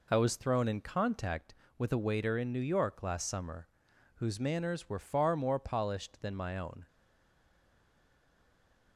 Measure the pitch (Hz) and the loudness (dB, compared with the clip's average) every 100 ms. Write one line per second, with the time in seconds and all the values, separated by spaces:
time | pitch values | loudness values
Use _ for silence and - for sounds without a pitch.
0 | - 113 117 - 131 127 117 104 - 180 | 4 4 4 2 2 4 4 0 -2 0
1 | 226 220 95 80 - - - - 120 123 | 0 0 -2 -2 -4 -20 -20 -4 0 2
2 | 107 107 110 113 123 123 131 190 117 - | 2 2 2 0 0 -2 0 2 0 -2
3 | 95 87 - 98 85 82 - _ _ _ | -4 -2 -2 -4 -6 -8 -14 _ _ _
4 | _ _ 117 104 135 170 170 175 - 98 | _ _ -4 -2 -2 0 -2 -4 -4 -8
5 | - 143 156 165 131 135 - 120 104 98 | -2 2 2 2 0 0 0 -2 0 -2
6 | - - 104 95 90 92 85 - 90 _ | -8 -8 -6 -4 -4 -4 -6 -10 -18 _
7 | _ _ _ _ _ _ _ _ _ _ | _ _ _ _ _ _ _ _ _ _
8 | _ _ _ _ _ _ _ _ _ | _ _ _ _ _ _ _ _ _